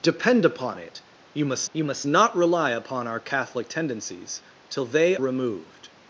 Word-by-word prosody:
Depend 215 +9 +4
upon 125 -7 0
it, 85 - -15 0.3
you 150 0 -2
must 130 -3 -1
you 160 0 -2
must 140 0 -4
not 215 +10 +5
rely 170 -4 +3
upon 120 +1 -4
our 115 0 -5
Catholic 135 0 -4
tendencies 145 -10 -6 0.3
till 135 -2 -3
they 165 +9 +3
removed. 130 -2 -4
140 Hz, 155 wpm, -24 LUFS, 125-165 Hz, 0.3 s, not